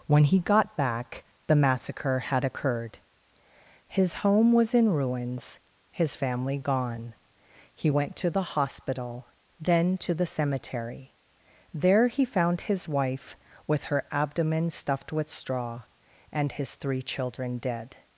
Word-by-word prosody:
When 150 0 +7
he 190 +7 +5
got 210 +3 +3
back 125 -4 -3 0.2
the 155 - +6
massacre 130 -1 +2
had 130 +1 0
occurred. 120 -4 -3 0.9
His 185 -3 +1
home 215 +4 +5
was 235 0 +4
in 235 -2 +6
ruins, 125 - -3 0.3
his 165 -4 -1
family 130 0 -2
gone. 125 -4 -3 0.6
He 155 - +1
went 145 -1 +1
to 175 - +1
the 190 +3 0
hospital, 130 -5 -4 0.3
then 175 +2 +3
to 175 - -1
the 180 +1 0
cemetery. 135 -4 -4 0.6
There 190 +9 +5
he 265 +3 +1
found 175 -7 +1
his 195 -4 -2
wife 135 -3 -2 0.3
with 150 -1 0
her 140 -2 0
abdomen 160 +3 0
stuffed 140 -1 -2
with 155 -1 -2
straw, 120 -2 -5 0.5
and 145 -2 -1
his 140 - -5
three 135 -2 -3
children 125 -1 -4
dead. 120 0 -6
145 Hz, 135 wpm, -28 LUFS, 130-170 Hz, 0.9 s, When